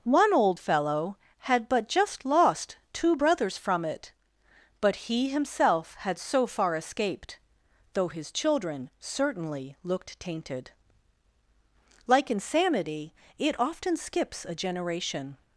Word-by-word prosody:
One 355 - +6
old 195 - +5
fellow 150 +5 0 0.2
had 245 -3 +2
but 235 -3 +1
just 390 -5 +1
lost 315 +6 +4 0.2
two 335 0 +3
brothers 295 - +2
from 180 -4 0
it, 155 - -7 0.7
but 205 -2 +3
he 245 +3 +1
himself 280 - +1
had 185 -4 -3
so 255 +7 +1
far 175 -6 0
escaped, 185 +6 -5 0.5
though 190 -2 +1
his 160 -2 -10
children 165 - -1
certainly 155 - -4
looked 180 0 -5
tainted. 160 -7 -8 1.3
Like 260 +2 +5
insanity, 195 - 0 0.2
it 285 +1 0
often 330 +6 0
skips 330 +1 -4
a 175 - -7
generation. 170 -5 -4
200 Hz, 120 wpm, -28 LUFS, -, 1.3 s, One